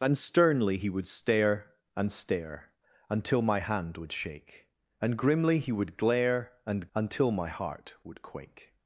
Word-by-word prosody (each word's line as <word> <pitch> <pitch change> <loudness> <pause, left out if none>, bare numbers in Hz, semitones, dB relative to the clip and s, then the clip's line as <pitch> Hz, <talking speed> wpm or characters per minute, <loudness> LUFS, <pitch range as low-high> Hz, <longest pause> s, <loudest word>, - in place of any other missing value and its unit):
And 135 +2 +3
sternly 135 - +4
he 100 +2 -3
would 95 -1 -5
stare 105 -2 +2 0.2
and 100 0 -1
stare 80 -7 0 0.4
until 110 +4 +1
my 105 -2 +2
hand 95 -6 -4
would 80 -2 -12
shake, 75 0 -9 0.3
And 115 +2 -1
grimly 160 +6 +3
he 135 -4 -3
would 100 -2 -4
glare 125 +2 +1
and 100 -4 -5
until 110 +4 +1
my 90 -5 -3
heart - - -9
would - - -17
quake. - - -17
105 Hz, 155 wpm, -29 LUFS, 100-125 Hz, 0.4 s, sternly